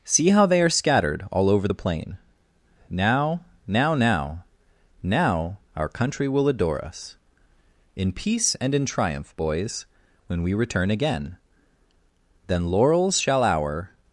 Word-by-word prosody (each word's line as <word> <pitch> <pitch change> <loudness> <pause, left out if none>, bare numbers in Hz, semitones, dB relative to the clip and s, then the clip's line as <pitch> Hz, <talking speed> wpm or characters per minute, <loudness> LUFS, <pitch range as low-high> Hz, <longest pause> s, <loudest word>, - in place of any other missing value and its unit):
See 160 +5 +5
how 205 +1 +7
they 180 -2 +4
are 170 - +5
scattered 115 - +2
all 95 +1 +2
over 100 0 +3
the 100 -1 0
plain! 90 0 -6 0.7
Now, 130 - +1 0.3
now 135 +11 +2
now, 90 - 0 0.6
now 85 +5 0 0.2
our 75 -1 -4
country 140 +3 -3
will 140 +1 +1
adore 140 -4 -1
us! - - -13 0.8
In 95 -1 -2
peace 225 - +1
and 130 +2 -3
in 140 -1 +1
triumph, 75 - -3
boys, 80 +7 -4 0.4
when 85 -1 -4
we 90 +2 -1
return 100 -3 -1
again! 90 -6 -3 1.1
Then 90 -2 -1
laurels 165 - +3
shall 135 -2 +3
our 75 +4 -1
100 Hz, 135 wpm, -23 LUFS, 85-140 Hz, 1.1 s, how